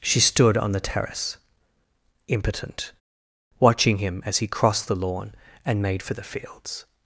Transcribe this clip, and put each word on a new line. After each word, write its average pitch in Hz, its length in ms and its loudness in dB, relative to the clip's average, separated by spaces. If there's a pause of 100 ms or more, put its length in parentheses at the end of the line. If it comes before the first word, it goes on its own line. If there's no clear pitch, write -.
She - 180 0
stood 113 380 6
on 110 140 0
the 98 80 0
terrace, - 580 -6 (880)
impotent, - 640 -4 (680)
watching 113 400 6
him 95 260 -4
as 98 140 -2
he 110 80 -2
crossed - 400 0
the 104 80 0
lawn 92 400 -6 (280)
and 104 180 0
made 95 200 -2
for - 140 -6
the 98 80 -12
fields. - 600 -12 (200)